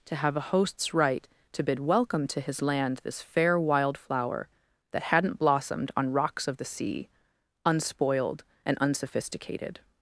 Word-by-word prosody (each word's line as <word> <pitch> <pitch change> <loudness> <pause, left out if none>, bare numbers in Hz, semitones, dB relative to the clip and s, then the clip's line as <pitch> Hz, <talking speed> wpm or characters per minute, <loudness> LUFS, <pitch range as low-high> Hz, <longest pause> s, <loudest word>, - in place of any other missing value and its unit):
To 165 - -5
have 150 -1 +1
a 150 - 0
host's 185 +7 +1
right 145 -6 +3 0.3
to 160 - -2
bid 140 -4 0
welcome 165 - +2
to 145 - -3
his 140 +1 -5
land 135 -3 0
this - - -7
fair 170 +1 +3
wild 140 -3 +3
flower 125 -2 -3 0.4
that - - -3
hadn't 170 +4 +3
blossomed 140 -2 +2
on 135 -1 +1
rocks 140 +1 0
of 135 -2 -3
the - - -6
sea, - - -5 0.6
unspoiled 145 -5 +1 0.2
and - - +1
unsophisticated! 140 -1 -3
145 Hz, 155 wpm, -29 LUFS, 135-160 Hz, 0.6 s, right